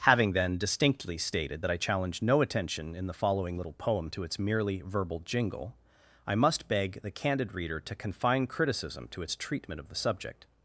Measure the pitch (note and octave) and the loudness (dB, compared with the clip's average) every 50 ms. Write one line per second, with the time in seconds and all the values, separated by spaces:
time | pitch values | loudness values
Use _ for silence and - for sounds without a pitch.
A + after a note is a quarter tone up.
0 | - C3 B2+ A#2+ A2+ G2+ F2+ F#2 F#2 F2+ F2+ F2 G#2 G2+ - - D3 C#3+ C3 - | 8 8 8 8 6 4 4 4 4 4 2 0 0 -2 0 4 4 4 4 2
1 | - F#2 E2+ D#2+ - - - F2 D2+ C#2 C#2+ D#2+ F#2 F2 F2 F2 - - G2+ F#2+ | -4 -6 -6 -4 -4 0 0 0 0 0 -4 -4 -2 -2 0 0 0 0 0 0
2 | F#2 F2+ F2 - A2 A2+ C3+ D3+ C#3 - - A#2 F2+ D#2 - - D#2 D#2+ E2 F2+ | 0 -2 -2 0 4 4 6 6 4 2 2 -2 -2 -2 -4 -6 -6 -6 -6 -6
3 | F#2+ F#2 E2+ - A2+ G2+ G2 G2 F#2 F2 F2 F2 F2 E2 D2+ - - A#2+ A2 F#2+ | -6 -6 -4 0 2 2 2 2 0 -2 -2 -4 -6 -6 -8 -4 0 0 0 0
4 | D#2+ D#2 - G2 F2+ E2 - - G2+ G#2 A2 A2 G#2+ G2+ G2 F#2 D#2 F#2 F#2+ G2+ | 0 -4 -6 -6 -6 -6 -4 -2 0 2 2 2 2 0 -2 -4 -6 -4 -2 -2
5 | F#2+ E2+ E2+ E2 E2 - - A#2+ A#2+ F#2+ - - D2 A2+ - _ _ _ _ _ | -2 0 -4 -6 -4 -2 0 0 0 0 -2 -6 -8 -10 -12 _ _ _ _ _
6 | _ _ - _ _ - G2+ G#2+ C3 D#3+ D#3+ - - - A2 G2+ G2 F#2+ F#2+ - | _ _ -20 _ _ 0 2 4 4 4 4 0 -2 0 0 2 2 0 -4 -6
7 | - G2+ - - - D3 C#3 C3+ B2+ G2 G2+ F#2 E2+ D#2 D#2+ D#2 - - G#2 - | -10 -8 -8 -2 -2 0 0 0 -2 -4 -4 -4 -4 -2 -4 -6 -6 -8 -10 -6
8 | - G#2+ F#2 - - A#2+ B2+ C3+ C3 A#2+ - - D#3+ C#3+ A#2+ - - D2 - C2 | -6 -6 -4 0 2 2 4 2 0 -2 0 0 0 0 0 -2 -4 -8 -8 -10
9 | A#1+ A#1 - - E2+ - - _ - - D3 - - - E2+ D2+ C#2+ - - - | -12 -10 -8 -8 -6 -6 -6 _ -6 -6 -6 -6 -6 -8 -10 -10 -10 -10 -8 -2
10 | - A#2+ G#2 F#2+ - - - _ - _ _ _ | 0 -2 -2 -2 -6 -12 -12 _ -20 _ _ _